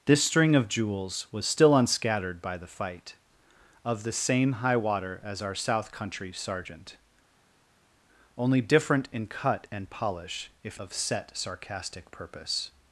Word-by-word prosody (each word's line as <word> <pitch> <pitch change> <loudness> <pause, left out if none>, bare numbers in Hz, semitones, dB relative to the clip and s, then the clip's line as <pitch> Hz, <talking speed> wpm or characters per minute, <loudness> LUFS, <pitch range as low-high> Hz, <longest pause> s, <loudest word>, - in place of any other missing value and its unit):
This 145 +1 +7
string 160 +1 +6
of 130 -5 +5
jewels 100 -3 -3
was 105 -1 -5
still 155 -2 +8
unscattered 105 -8 +2
by 90 -1 -6
the 90 0 -15
fight, 90 -2 -9 0.7
of 120 -3 -2
the 115 +1 -5
same 130 +4 +2
high 125 +1 +2
water 100 -4 -2
as 105 -1 -8
our 100 -1 -4
south 110 +3 -1
country 95 -3 -8
Sergeant, 90 0 -8 1.4
only 130 +2 +3
different 145 +2 +4
in 110 -3 -5
cut - - -2
and 100 -2 -9
polish, - - -6
if - - -12
of - - -12
set - - -2
sarcastic - - -8
purpose. - - -5
110 Hz, 145 wpm, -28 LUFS, 95-130 Hz, 1.4 s, still